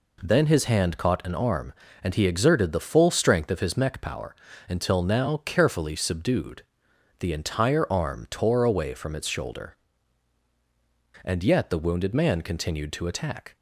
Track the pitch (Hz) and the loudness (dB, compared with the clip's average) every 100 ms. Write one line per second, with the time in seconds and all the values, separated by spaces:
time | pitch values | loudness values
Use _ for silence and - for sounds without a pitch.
0 | _ _ 90 120 151 147 - 107 90 82 | _ _ 2 4 6 4 4 2 2 2
1 | 90 90 - 82 120 80 67 - - - | 0 0 -2 -2 0 -2 -4 -16 -20 -6
2 | 95 98 95 85 131 160 90 80 - 156 | -4 2 2 4 4 4 2 -2 2 4
3 | 170 - - 92 80 90 92 120 131 - | 4 4 4 2 2 -2 -2 0 -2 -4
4 | 87 113 - - - - - 90 - 92 | -10 -8 -12 -16 -20 -20 -8 -6 0 2
5 | 87 113 135 151 - - 156 - 78 80 | 2 0 0 -4 -2 2 2 2 -6 -6
6 | - 82 104 120 71 - _ _ _ _ | -4 -4 -2 -2 -4 -14 _ _ _ _
7 | _ _ 92 78 - - 117 151 - 92 | _ _ -4 -4 -4 0 0 0 0 0
8 | 76 64 - - 107 123 120 92 71 - | -2 -6 -12 -2 0 2 2 0 -4 -8
9 | - 76 - - 64 - - _ _ _ | -8 -8 -6 -6 -8 -10 -14 _ _ _
10 | _ _ _ _ _ _ _ _ _ _ | _ _ _ _ _ _ _ _ _ _
11 | _ - - 90 101 175 - 85 82 87 | _ -14 -4 0 2 2 2 -2 0 0
12 | 95 127 165 87 - 80 - 78 76 - | 0 0 2 0 -4 -4 -4 -4 -6 -6
13 | 87 - - - - _ | -6 -4 -8 -8 -14 _